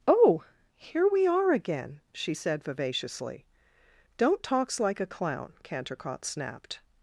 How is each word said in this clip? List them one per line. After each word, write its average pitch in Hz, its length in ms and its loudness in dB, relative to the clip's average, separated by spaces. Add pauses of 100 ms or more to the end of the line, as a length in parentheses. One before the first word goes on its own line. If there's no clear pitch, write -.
"Oh! 294 360 6 (320)
Here - 320 0
we 392 200 4
are 370 240 2
again!" 147 500 -4 (120)
she - 200 -6
said 151 320 -4
vivaciously. 131 800 -6 (720)
"Don't 320 260 2
talks 262 360 -2
like 208 220 -2
a 185 60 -2
clown," - 460 -6 (100)
Cantercot 131 640 -10
snapped. 120 540 -10 (240)